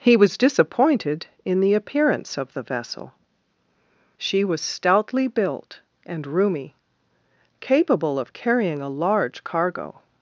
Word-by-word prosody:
He 240 -2 +8
was 205 -4 +5
disappointed 255 - +2 0.2
in 185 0 +1
the 195 +2 +4
appearance 290 +8 0
of - - -6
the - - -7
vessel. - - -8 1.0
She 195 0 0
was 165 -6 -2
stoutly 215 +8 +1
built, 225 -6 -4 0.3
and 165 -3 -8
roomy, 165 -1 -1 0.8
capable 265 - +2
of 130 -3 -5
carrying 220 -11 0
a 140 - -7
large 175 +9 -1
cargo. 175 +1 -4
195 Hz, 125 wpm, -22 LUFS, 165-240 Hz, 1.0 s, He